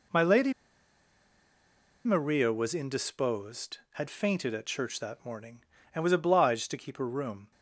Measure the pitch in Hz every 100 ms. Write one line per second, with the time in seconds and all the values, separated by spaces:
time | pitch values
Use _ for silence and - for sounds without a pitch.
0 | _ 170 170 220 269 262 _ _ _ _
1 | _ _ _ _ _ _ _ _ _ _
2 | 240 185 147 151 117 110 117 170 139 131
3 | - - 127 107 101 120 - - _ -
4 | 143 - 208 190 127 110 - - 123 -
5 | 107 117 120 113 113 120 _ _ _ 160
6 | 170 180 165 185 139 117 - 135 - 131
7 | 127 131 135 98 101 _